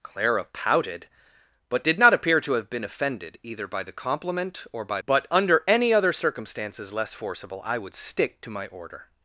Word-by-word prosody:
"Clara" - - 0
pouted, - - -1 0.6
but 125 - -1
did 160 +4 +3
not 240 0 +10
appear 160 -2 +4
to - - -2
have 110 -3 -3
been 120 -2 -5
offended 130 +3 -5
either 110 -3 -8
by 95 - -5
the 95 - -15
compliment 180 - -5
or 115 - -7
by. 105 - -4
"But 135 0 +3
under 180 -3 +5
any 230 +4 +5
other 200 -5 +5
circumstances 105 -7 -5
less 110 0 -4
forcible 95 0 -9
I 115 +1 -2
would 95 -3 -13
stick - - -3
to - - -13
my - - -8
order." - - -15
130 Hz, 190 wpm, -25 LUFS, 110-180 Hz, 0.6 s, not